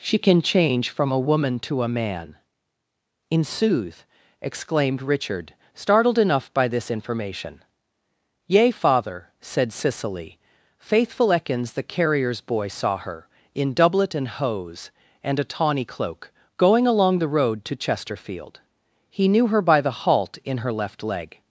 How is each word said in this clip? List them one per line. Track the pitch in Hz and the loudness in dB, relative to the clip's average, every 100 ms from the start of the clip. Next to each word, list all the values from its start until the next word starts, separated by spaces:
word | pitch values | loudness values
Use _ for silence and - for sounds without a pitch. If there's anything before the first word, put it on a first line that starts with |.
"She | - 214 | 0 2
can | 202 175 | 4 4
change | - 190 160 123 113 | 4 2 2 2 -2
from | - 139 | -2 0
a | 131 | 0
woman | 135 151 139 123 | 2 0 0 -4
to | - 135 | -4 -4
a | 120 | -2
man!" | 120 110 90 82 73 _ _ _ _ _ _ _ _ _ | -2 -4 -6 -10 -20 _ _ _ _ _ _ _ _ _
"In | 160 | -2
sooth!" | 147 - 220 151 90 - _ _ _ _ | -2 0 2 2 -2 -12 _ _ _ _
exclaimed | 147 - - 160 139 131 | -10 -10 -2 0 0 -2
Richard, | 135 143 - 95 80 _ _ | -2 -2 -2 -8 -8 _ _
startled | - - 208 233 233 | -10 2 4 4 2
enough | 202 139 - | 2 0 0
by | 135 127 | -2 0
this | 120 - | -2 -4
information. | 110 - 113 101 92 78 69 _ _ _ _ _ _ _ _ - | -6 -4 -6 -6 -10 -12 -16 _ _ _ _ _ _ _ _ 2
"Yea, | 190 240 | 4 4
father," | - 156 131 107 90 - _ | 2 2 2 0 -12 -16 _
said | - - 120 | -6 -2 -2
Cicely, | - 143 - 107 92 82 - _ _ _ _ | -2 -4 -4 -8 -8 -12 -18 _ _ _ _
"Faithful | - 214 240 - 226 | 0 0 0 0 2
Ekins, | 170 - 123 120 | 2 0 -4 -4
the | - | -8
carrier's | - - 160 147 123 117 | -6 -2 0 0 -2 -4
boy, | - 113 101 | -4 -4 -4
saw | - 113 95 | -4 -2 -2
her, | 98 82 _ _ _ | -6 -12 _ _ _
in | 135 139 | -4 -2
doublet | 123 170 190 196 | 4 4 4 -2
and | 151 127 | -4 -6
hose, | - 135 104 87 85 - _ _ _ | -4 -4 -4 -8 -14 -18 _ _ _
and | 139 139 | -4 -2
a | |
tawny | 143 - 156 143 | -4 -2 0 0
cloak, | 120 - 101 82 - _ _ - | -6 -6 -6 -6 -18 _ _ 2
going | 185 226 247 | 4 4 4
along | 220 185 185 | 4 2 2
the | 160 | 0
road | 151 123 110 | 0 0 -2
to | - | -6
Chesterfield. | 131 - 110 - 107 - 90 76 - _ _ _ _ _ | -6 -4 -4 -6 -12 -10 -12 -12 -20 _ _ _ _ _
He | - 190 | 0 2
knew | 208 240 | 4 4
her | 214 | 2
by | 175 151 | 4 4
the | 135 117 | 4 -2
halt | 185 127 95 - | 0 2 0 -8
in | - 127 | -6 -4
her | 123 | -4
left | 110 101 - | -4 -6 -6
leg." | 110 92 82 - _ | -6 -6 -8 -18 _